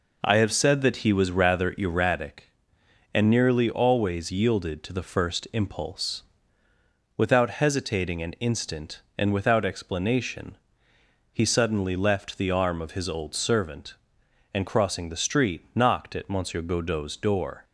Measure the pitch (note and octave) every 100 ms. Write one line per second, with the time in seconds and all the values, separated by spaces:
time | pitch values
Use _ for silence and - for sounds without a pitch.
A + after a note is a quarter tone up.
0 | _ _ - G#2+ A2 - C#3+ C#3+ C3+ -
1 | A2 G2 F#2 F2+ F2+ F2+ F#2 - F#2+ E2+
2 | F2+ D#2+ D2 - _ _ _ _ _ _
3 | _ - G#2+ A#2+ B2+ B2 A#2 - B2 B2+
4 | G2+ F2 E2 F#2 A#2 A2 E2+ D#2 - F2+
5 | - - E2+ - - A#2 G2 - D#2 F2+
6 | - - _ _ _ _ _ _ _ _
7 | _ - A2 B2+ A#2+ - D3+ C#3 - G2
8 | F2+ E2+ E2+ - A#2+ A2+ - D#2 D#2 -
9 | _ - G2+ G2+ A#2+ A2+ G2 - - F#2
10 | G2 B2+ G#2+ - - - _ _ _ _
11 | _ _ _ - A2+ - A2+ G#2+ F#2 F2+
12 | G2+ G2 - - F#2+ F#2 F#2 E2+ D#2+ G2
13 | E2+ D#2+ D2+ - - A2+ D#2+ C#2+ - -
14 | _ _ _ _ _ G2+ F#2 A#2+ G2 -
15 | E2+ E2 - D3 A#2 D#2+ - A2 B2 F2+
16 | - F2 - G2 F2 F2 E2 F2 E2+ D#2+
17 | D2 - G#2+ G2 C#2+ C2 _